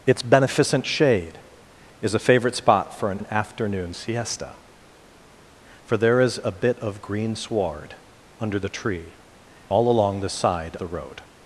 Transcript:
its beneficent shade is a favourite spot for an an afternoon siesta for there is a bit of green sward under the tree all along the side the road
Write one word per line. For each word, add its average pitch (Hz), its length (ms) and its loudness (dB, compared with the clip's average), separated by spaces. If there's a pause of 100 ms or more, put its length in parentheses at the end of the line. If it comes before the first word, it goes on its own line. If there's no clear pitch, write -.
its - 180 4
beneficent 135 600 4
shade 101 540 2 (600)
is 104 140 0
a 110 40 2
favourite 123 360 4
spot - 420 2
for 104 140 -2
an 98 100 -6
an 104 120 -10
afternoon 101 640 -4
siesta - 680 -8 (1300)
for 117 120 0
there 117 240 4
is 123 240 2
a 110 60 0
bit 120 300 -2
of 104 200 -6
green 107 340 -4
sward 87 600 -6 (440)
under 104 200 -2
the 95 100 -4
tree 85 460 -8 (540)
all 117 220 4
along 101 300 2
the 95 80 -4
side 85 500 -2
the 92 100 -8
road 76 340 -10 (240)